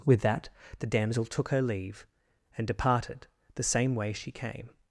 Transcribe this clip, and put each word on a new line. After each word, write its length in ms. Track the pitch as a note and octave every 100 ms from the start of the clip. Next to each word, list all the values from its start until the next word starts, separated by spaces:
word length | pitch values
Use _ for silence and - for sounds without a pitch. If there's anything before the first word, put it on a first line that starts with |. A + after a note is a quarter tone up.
With 180 | - A#2
that 280 | A2 A2 - - - -
the 80 | A#2
damsel 380 | A2+ G#2+ A#2
took 240 | A2+ - C#3
her 120 | C3+
leave, 460 | B2+ G2 F#2+ G2+ - _ _ _ _ -
and 80 |
departed 640 | A2+ A#2 C3 A#2+ - C3+ - _ _
the 80 | -
same 300 | B2+ B2 C3
way 200 | A#2+ G#2
she 180 | G#2 -
came. 400 | - A#2 - A#2 _ _